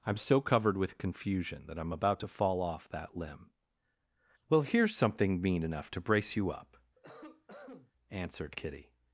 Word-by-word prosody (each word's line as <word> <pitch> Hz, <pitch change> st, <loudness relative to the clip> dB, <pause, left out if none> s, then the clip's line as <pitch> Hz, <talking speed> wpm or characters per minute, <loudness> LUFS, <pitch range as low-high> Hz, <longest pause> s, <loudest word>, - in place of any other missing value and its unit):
I'm 105 Hz, -1 st, -1 dB
so 135 Hz, +5 st, +4 dB
covered 110 Hz, -6 st, +3 dB
with 95 Hz, -1 st, -2 dB
confusion 90 Hz, -5 st, -4 dB
that 80 Hz, -, -9 dB
I'm 80 Hz, +1 st, -5 dB
about 100 Hz, +4 st, +1 dB
to -, -, -6 dB
fall 95 Hz, -3 st, 0 dB
off 85 Hz, -3 st, -5 dB
that -, -, -9 dB
limb." -, -, -10 dB, 1.0 s
"Well, 155 Hz, 0 st, +7 dB
here's 220 Hz, +8 st, +4 dB
something 100 Hz, -, +2 dB
mean 90 Hz, -3 st, +1 dB
enough 80 Hz, -2 st, -5 dB
to -, -, -5 dB
brace 105 Hz, +3 st, +2 dB
you 100 Hz, -4 st, +1 dB
up," -, -, -12 dB, 1.3 s
answered 90 Hz, -4 st, -7 dB
Kitty. -, -, -10 dB
95 Hz, 160 wpm, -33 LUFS, 85-105 Hz, 1.3 s, Well